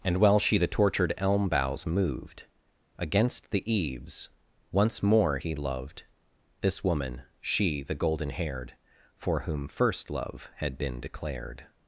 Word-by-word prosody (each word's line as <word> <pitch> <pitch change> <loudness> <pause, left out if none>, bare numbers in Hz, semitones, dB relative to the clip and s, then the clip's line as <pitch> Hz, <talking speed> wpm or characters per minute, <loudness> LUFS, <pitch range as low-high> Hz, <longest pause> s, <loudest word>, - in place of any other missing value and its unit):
And 90 -1 +1
while 105 +1 +7
she 105 - +5
the 90 - +2
tortured 95 -4 +2
elm 100 0 +2
boughs 65 -4 0
moved 90 +2 -2 0.5
Against 105 +10 +1
the 105 +1 -1
eaves, 75 - 0 0.4
once 105 +4 +3
more 100 -9 +4
he 80 +3 -4
loved 65 -1 -6 0.6
This - - +2
woman, 70 -7 -1 0.2
she, 80 -9 +3
the 80 - -4
golden 75 0 -1
haired, 65 -6 -5 0.4
For - - -1
whom 70 -2 -5
first - - 0
love - - -7
had 75 -3 -4
been 65 -4 -4
declared. 70 -1 -8
80 Hz, 140 wpm, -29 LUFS, 70-100 Hz, 0.6 s, while